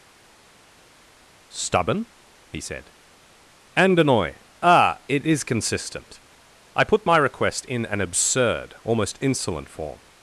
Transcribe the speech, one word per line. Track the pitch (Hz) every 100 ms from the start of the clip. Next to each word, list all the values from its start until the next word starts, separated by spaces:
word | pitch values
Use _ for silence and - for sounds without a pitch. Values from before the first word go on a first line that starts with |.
| _ _ _ _ _ _ _ - - - - - _ - -
"Stubborn?" | - - 95 90 175 233 - - - _
he | 78
said, | - 69 - - _ - _ _ _ _ _ -
"and | 190 175
annoy. | 151 117 78 - - _
Ah! | 175 165 98 - -
it | 139 151
is | 151
consistent. | - 117 - 101 - - - - _ - _ - _
I | -
put | 135 214 -
my | 165
request | 135 - 101 - -
in | 123 113
an | 101
absurd, | 92 92 - 131 120 78 64 -
almost | - 113 98 -
insolent | 139 127 - 78 71
form. | - 76 58 - _